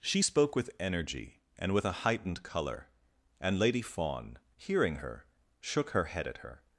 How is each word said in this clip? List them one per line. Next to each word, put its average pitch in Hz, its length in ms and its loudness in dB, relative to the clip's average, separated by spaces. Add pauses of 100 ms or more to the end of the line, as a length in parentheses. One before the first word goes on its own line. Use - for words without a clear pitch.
She 196 200 2
spoke 147 340 4
with 123 140 0 (100)
energy 87 600 -2 (160)
and 95 160 0
with 101 100 4
a 101 240 0
heightened 95 340 -2
colour; 71 460 -4 (500)
and 95 220 0
Lady 120 220 4
Fawn, 64 580 -6 (160)
hearing 117 420 0
her, 62 280 -10 (340)
shook - 300 -2
her 90 160 2
head 78 200 -4
at 60 120 -6
her. 62 240 -14 (160)